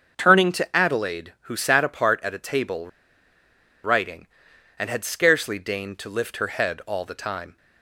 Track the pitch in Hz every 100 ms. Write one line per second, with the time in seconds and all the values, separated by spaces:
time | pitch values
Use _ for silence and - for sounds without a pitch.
0 | _ - 180 190 180 180 - 170 180 127
1 | 98 85 85 _ - 117 - 135 147 -
2 | 113 107 101 95 - 139 110 85 87 _
3 | _ _ _ _ _ _ _ _ 104 113
4 | 90 82 82 _ _ _ _ _ 107 120
5 | - - 170 156 - 101 92 98 98 98
6 | 104 104 117 - 101 - 101 82 - 98
7 | 90 90 104 92 87 _ _ _